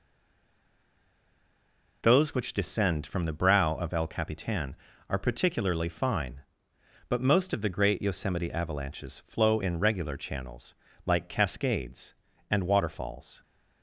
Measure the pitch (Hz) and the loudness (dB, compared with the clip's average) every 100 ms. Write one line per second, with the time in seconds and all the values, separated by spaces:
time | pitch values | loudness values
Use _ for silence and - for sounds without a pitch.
0 | _ _ _ _ _ _ _ _ _ _ | _ _ _ _ _ _ _ _ _ _
1 | _ _ _ _ _ _ _ _ _ _ | _ _ _ _ _ _ _ _ _ _
2 | 113 131 151 127 - - 90 - 98 78 | 6 6 4 -2 -2 -4 -2 0 2 0
3 | - 95 82 76 92 98 82 76 82 85 | -2 -4 -4 2 4 4 4 0 -2 -2
4 | 82 - 80 78 - 101 69 67 - _ | -2 -4 -6 -6 -4 -4 -4 -8 -20 _
5 | _ 101 - 117 180 - 98 82 85 - | _ -2 0 0 0 0 0 0 -2 -2
6 | 131 98 65 65 - _ _ _ _ _ | -2 -2 -4 -10 -18 _ _ _ _ _
7 | _ 120 127 170 180 110 101 90 101 104 | _ 0 4 4 2 -2 -2 2 2 2
8 | 101 92 98 87 85 80 82 73 69 - | 0 0 -2 -2 -2 -2 -4 -4 -6 -8
9 | 69 - _ - 110 110 95 85 104 101 | -10 -10 _ 2 2 4 0 0 0 0
10 | 76 67 - 69 64 60 - - _ - | -4 -6 -6 -8 -8 -12 -14 -16 _ -10
11 | - 87 87 - 101 - 131 95 62 62 | 0 0 0 0 0 0 0 -2 -4 -12
12 | - _ _ _ _ 101 90 101 80 - | -16 _ _ _ _ -2 4 4 2 -4
13 | 60 60 - - _ _ _ _ | -8 -8 -14 -16 _ _ _ _